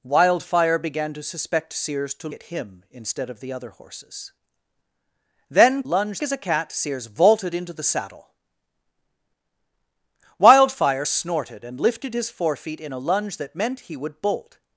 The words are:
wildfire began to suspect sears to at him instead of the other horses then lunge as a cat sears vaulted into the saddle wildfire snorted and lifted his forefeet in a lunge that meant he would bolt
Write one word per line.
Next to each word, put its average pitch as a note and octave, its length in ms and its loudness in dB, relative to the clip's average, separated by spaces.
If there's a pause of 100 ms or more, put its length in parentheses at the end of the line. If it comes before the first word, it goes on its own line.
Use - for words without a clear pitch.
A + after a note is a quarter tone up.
wildfire E3 760 4
began D3+ 340 -4
to D3+ 80 -10
suspect - 520 -4
sears C#3+ 420 -4
to - 180 -10
at - 120 -16
him G#2 460 -10
instead B2 380 -8
of A2 120 -12
the C3 120 -8
other B2 180 -10
horses - 600 -18 (1200)
then B3 320 6
lunge G3 400 -2
as C4+ 100 -4
a C4+ 60 -4
cat E3 340 -4
sears C3 360 -6
vaulted F3 460 4
into F3 200 -6
the D3+ 100 -10
saddle G2 460 -6 (2000)
wildfire F3 680 6
snorted C#3+ 600 -6
and B2 160 -10
lifted A3+ 340 0
his A#3 160 -4
forefeet D#3 500 -4
in D3+ 120 -10
a C3 60 -6
lunge F#3 400 -2
that C#3+ 180 -8
meant A#3+ 240 -4
he - 160 -12
would C#3 260 -10
bolt - 360 -4 (180)